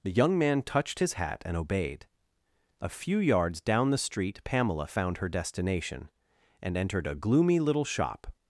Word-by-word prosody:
The 95 - -3
young 175 - +4
man 145 -4 +3
touched 140 +3 -1
his 180 -2 +1
hat - - -5
and 85 -1 -4
obeyed. 85 -2 -3 0.8
A - - -4
few 195 +4 -2
yards 90 - +3
down 115 +7 +2
the 140 - +3
street 100 -5 -3
Pamela 105 - 0
found 90 -2 -2
her - - -4
destination, 90 -2 -3 0.5
and 90 0 -3
entered 95 -3 -2
a 70 - -4
gloomy 160 - +4
little 150 -1 +2
shop. - - -4
105 Hz, 170 wpm, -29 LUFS, 90-145 Hz, 0.8 s, young